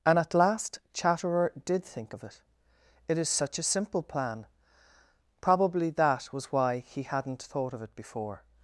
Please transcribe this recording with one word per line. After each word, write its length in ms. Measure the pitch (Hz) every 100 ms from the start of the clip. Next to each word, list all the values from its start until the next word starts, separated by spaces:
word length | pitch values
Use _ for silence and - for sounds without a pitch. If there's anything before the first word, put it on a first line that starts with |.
And 120 | 160 170
at 140 | 160
last 460 | 170 180 220 - - _
Chatterer 580 | - 175 170 180 175 175 143
did 200 | - 185
think 320 | - - 110
of 100 | -
it. 180 | 110 - _ _ _ _ _ _ -
It 100 | 165
is 120 | 156
such 300 | - 143 -
a 40 |
simple 400 | 160 196 214 180
plan! 440 | - 143 127 107 107 _ _ _ _ _ _ _ _ _
Probably 500 | - 185 190 175 165
that 380 | 151 156 127 -
was 200 | 139 -
why 260 | 135 127 123
he 240 | - -
hadn't 400 | 131 139 135 127
thought 300 | - 143 131
of 100 | 123
it 120 | 110
before. 500 | - 110 120 107 98 _ _